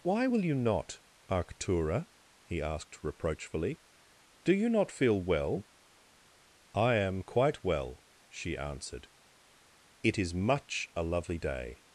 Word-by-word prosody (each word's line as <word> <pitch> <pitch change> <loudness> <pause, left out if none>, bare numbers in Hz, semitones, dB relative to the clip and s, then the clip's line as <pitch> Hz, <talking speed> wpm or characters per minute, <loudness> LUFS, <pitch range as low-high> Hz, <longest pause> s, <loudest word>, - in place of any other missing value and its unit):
"Why 205 +9 +3
will 235 -7 +3
you 155 -4 +2
not, 115 -6 0 0.3
Arctura?" 80 -4 0 0.4
he - - -4
asked 75 +1 -6
reproachfully: - - -3 0.6
"do 170 - +7
you 215 +5 +3
not 210 -5 +4
feel 110 -8 +4
well?" 90 -6 0 1.1
"I 120 +1 +5
am 95 -3 +1
quite 135 +10 +2
well," 65 -2 -2 0.2
she - - -5
answered. 70 0 -8 1.0
"It 110 -1 +4
is 90 -3 0
much 110 +11 +1
a 85 - -1
lovely 85 0 -2
day!" 65 -5 -6
100 Hz, 125 wpm, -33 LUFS, -, 1.1 s, do